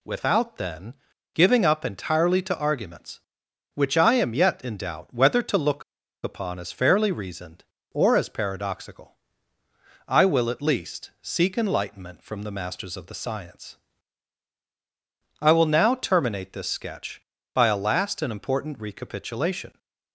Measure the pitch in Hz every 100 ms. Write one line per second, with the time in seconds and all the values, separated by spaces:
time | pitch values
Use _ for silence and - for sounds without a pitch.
0 | - 101 131 190 143 - 92 80 101 -
1 | _ _ _ - 185 240 175 156 120 98
2 | - 156 175 185 185 190 147 135 90 82
3 | - - _ _ _ _ _ - 139 160
4 | 175 254 151 117 180 - 127 101 92 80
5 | - 117 135 240 233 190 143 143 - _
6 | _ _ - - 92 90 87 - 131 196
7 | 214 135 95 85 82 80 _ _ _ 143
8 | 196 233 123 - 101 95 98 92 - -
9 | - _ _ _ _ _ _ _ _ _
10 | - 131 190 139 120 123 147 117 - -
11 | - _ - - 190 214 220 123 104 -
12 | 92 87 - 101 104 101 90 - 95 95
13 | 87 107 123 107 87 - - - _ _
14 | _ _ _ _ _ _ _ _ _ _
15 | _ _ _ _ 151 165 160 151 214 254
16 | - 180 131 101 95 101 - - 90 80
17 | - - _ _ _ - 117 104 104 139
18 | 202 - 135 104 - 131 151 135 107 -
19 | - 101 - 117 165 180 92 _ _ _
20 | _